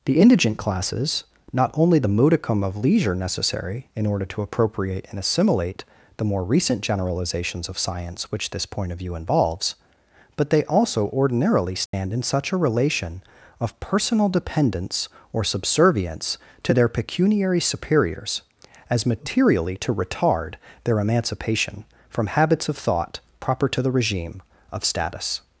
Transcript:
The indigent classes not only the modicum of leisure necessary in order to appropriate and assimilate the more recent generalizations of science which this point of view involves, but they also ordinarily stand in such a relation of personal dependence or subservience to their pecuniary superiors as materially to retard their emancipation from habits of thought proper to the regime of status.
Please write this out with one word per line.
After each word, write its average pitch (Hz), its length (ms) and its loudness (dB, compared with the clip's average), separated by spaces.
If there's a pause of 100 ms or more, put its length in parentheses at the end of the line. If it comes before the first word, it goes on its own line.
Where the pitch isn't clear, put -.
The 135 140 4
indigent 180 380 6
classes 98 680 -4 (280)
not 127 200 0
only 165 260 4
the 117 80 2
modicum 113 560 2
of 98 140 -2
leisure 131 360 2
necessary 92 800 -4
in 107 120 -2
order 101 180 0
to 95 180 -6
appropriate 98 680 0
and 101 100 -8
assimilate 98 640 0 (340)
the 113 60 -2
more 98 220 0
recent 180 360 0
generalizations 90 880 -4
of 92 80 -10
science 87 540 -6
which - 200 -6
this 98 140 -6
point 90 280 -6
of 87 60 -10
view 90 160 -6
involves, 85 600 0 (600)
but 147 120 0
they 156 140 4
also 156 460 0
ordinarily 127 680 2
stand 95 380 -4
in 120 100 -2
such - 300 -2
a 190 40 -2
relation 117 640 0 (380)
of - 220 -4
personal 208 480 0
dependence 131 800 -2 (240)
or 110 100 0
subservience 101 960 0 (260)
to 131 100 0
their 120 140 6
pecuniary 185 720 0
superiors - 840 -2 (480)
as 120 160 0
materially 110 680 2
to - 180 -4
retard 95 640 0 (300)
their 110 160 2
emancipation 110 800 -2 (260)
from 113 180 0
habits 156 420 2
of 147 80 -4
thought - 420 -2 (200)
proper 131 280 0
to - 140 -2
the 131 100 0
regime 101 500 -2 (300)
of - 140 -6
status. - 560 -4 (200)